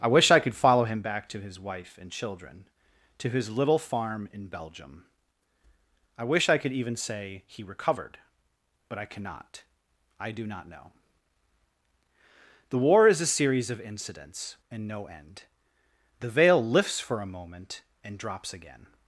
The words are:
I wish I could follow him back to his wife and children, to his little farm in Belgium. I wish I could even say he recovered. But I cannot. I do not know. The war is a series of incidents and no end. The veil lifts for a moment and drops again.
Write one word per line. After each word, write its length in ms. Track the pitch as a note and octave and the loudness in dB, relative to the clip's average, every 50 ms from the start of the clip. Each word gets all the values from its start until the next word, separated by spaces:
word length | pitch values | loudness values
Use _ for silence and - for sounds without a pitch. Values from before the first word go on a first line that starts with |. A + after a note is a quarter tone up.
| - | 4
I 40 | |
wish 240 | A#2 B2 E3 E3 - | 6 6 6 8 8
I 80 | F3 D#3 | 8 8
could 160 | - C3 A2 | 6 2 -2
follow 300 | - - C3 B2 B2 A#2+ | 4 6 6 8 6 4
him 160 | A2+ A2 A2 | 2 -2 -6
back 280 | G#2 A2 G#2 G#2 - - | -6 -6 -6 -6 -8 -10
to 100 | - G#2 | -14 -12
his 200 | G2 G2+ F2+ F#2 | -12 -12 -14 -12
wife 360 | F#2+ G2 F#2+ F#2 F2 - - - | -10 -10 -10 -10 -12 -16 -20 -18
and 80 | F2+ F2+ | -16 -14
children, 560 | - - B2+ G#2+ G2 F2 E2 C2 C2 G#2+ G2 _ _ _ _ _ _ _ _ _ _ - | -10 -8 -8 -8 -8 -10 -14 -20 -20 -20 -20 _ _ _ _ _ _ _ _ _ _ -6
to 100 | - B2+ | -6 -2
his 220 | A#2 C3 A2+ G#2+ | -2 -2 -2 -2
little 260 | G#2+ A#2+ C#3 C#3+ D#3 | 0 0 4 4 4
farm 520 | D#3 D#3 - - A#2 A2+ A2 A2 G#2 G#2 G2 - | 2 2 -2 -4 -4 -4 -4 -6 -8 -10 -10 -12
in 140 | G#2 G2+ | -14 -14
Belgium. 560 | F#2 - E2+ D#2+ D#2+ E2+ - D2 C2+ C#2+ D#2+ _ _ _ _ _ _ _ _ _ _ _ _ _ _ _ _ _ _ _ _ _ _ _ | -12 -12 -12 -14 -14 -16 -18 -18 -18 -20 -20 _ _ _ _ _ _ _ _ _ _ _ _ _ _ _ _ _ _ _ _ _ _ _
I 60 | - A#2 | -8 -2
wish 260 | A#2+ D#3 E3+ - - | 0 0 2 4 4
I 80 | D#3+ | 4
could 160 | D3 - C3+ B2+ | 4 2 -2 -4
even 220 | C3+ A#2+ A#2+ A#2 | -2 -4 -4 -4
say 480 | A2+ - - A2 G#2 G2+ G2 G2 F#2+ _ | -6 -6 -8 -8 -8 -10 -12 -12 -14 _
he 160 | _ - - G#2+ | _ -18 -16 -16
recovered. 540 | F#2 G2 - - - D3 - D#2 - - - _ _ _ _ _ _ _ _ _ _ _ _ _ _ | -14 -14 -4 -2 -2 -2 -2 -6 -14 -16 -20 _ _ _ _ _ _ _ _ _ _ _ _ _ _
But 80 | A2 | -10
I 80 | G2+ G#2 | -10 -10
cannot. 560 | - - G#2 G2+ G2 D#2 - - _ - - _ _ _ _ _ _ _ _ _ _ _ _ | -10 -10 -12 -10 -10 -12 -14 -16 _ -20 -20 _ _ _ _ _ _ _ _ _ _ _ _
I 120 | G2 A2 | -10 -8
do 140 | G#2+ A2+ A2+ | -8 -8 -8
not 220 | G#2+ G#2 F2+ - | -8 -10 -12 -14
know. 240 | F2 D#2+ C#2+ - E2 _ _ _ _ _ _ _ _ _ _ _ _ _ _ _ _ _ _ _ _ _ _ _ _ _ _ _ _ _ _ - _ _ _ _ _ | -16 -20 -20 -20 -20 _ _ _ _ _ _ _ _ _ _ _ _ _ _ _ _ _ _ _ _ _ _ _ _ _ _ _ _ _ _ -20 _ _ _ _ _
The 60 | - | 0
war 300 | B2 B2+ D3 F#3 A3 A3 | 2 4 6 8 8 8
is 140 | A3 F#3+ D3+ | 8 6 4
a 40 | E3+ | 0
series 440 | - - - D3 C3+ C3 B2+ A#2 G#2+ | -2 0 0 2 2 2 0 -2 -2
of 100 | A#2+ A2 | -8 -10
incidents 800 | A#2 G#2+ G#2+ G#2 - - F2+ D#2 C#2+ D2 F#2 - - - - _ _ _ | -10 -12 -12 -12 -12 -14 -14 -16 -18 -18 -16 -14 -14 -14 -16 _ _ _
and 180 | A#2 G#2+ G#2+ | -12 -10 -8
no 180 | G#2 G#2+ G#2 G2+ | -8 -8 -10 -10
end. 380 | - E2+ D#2 D2 D#2 F#2+ - - _ _ _ _ _ _ _ _ _ _ _ _ _ _ _ | -12 -14 -18 -18 -20 -20 -20 -20 _ _ _ _ _ _ _ _ _ _ _ _ _ _ _
The 100 | - A#2+ | -10 -2
veil 340 | A2 C#3 E3 F3+ F3+ D3+ A2+ | 4 6 8 8 8 6 4
lifts 360 | A2+ A#2+ F3+ G3 - - - | 4 4 4 4 2 -6 -8
for 200 | - - B2 G#2+ | -4 -4 -4 -4
a 60 | G2+ | -4
moment 560 | F#2+ F#2 F2+ F2 E2+ F2 F2+ F#2 _ - - _ _ _ _ _ | -8 -10 -12 -14 -14 -16 -16 -16 _ -16 -18 _ _ _ _ _
and 160 | G2+ G2+ F#2+ | -14 -12 -8
drops 340 | - A2 F#2+ F#2+ - - - | -8 -8 -8 -8 -10 -12 -14
again. 360 | F2+ E2 D2 B1+ G#1+ - _ _ _ _ | -14 -16 -20 -20 -20 -20 _ _ _ _